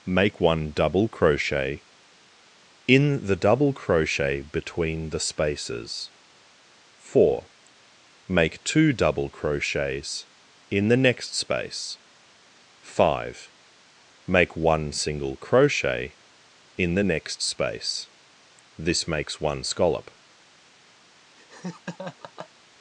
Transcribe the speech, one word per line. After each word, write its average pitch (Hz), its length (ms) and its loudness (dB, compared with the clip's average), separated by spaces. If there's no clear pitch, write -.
Make 92 340 0
one 80 320 2
double 82 360 2
crochet 71 760 0
in 135 400 6
the 98 80 4
double 123 380 4
crochet 78 680 0
between 80 680 -4
the 78 100 -6
spaces. - 920 -6
Four. 80 520 2
Make 85 360 0
two 156 300 2
double 71 360 0
crochets 71 1000 -6
in 101 160 0
the 117 100 4
next 131 400 0
space. - 600 -6
Five. 64 720 0
Make 90 300 2
one 80 380 0
single 71 420 -4
crochet 69 800 0
in 87 180 0
the 101 80 2
next 87 400 -2
space. - 680 -6
This 82 300 -2
makes 76 320 -6
one 71 240 -4
scallop. - 480 -2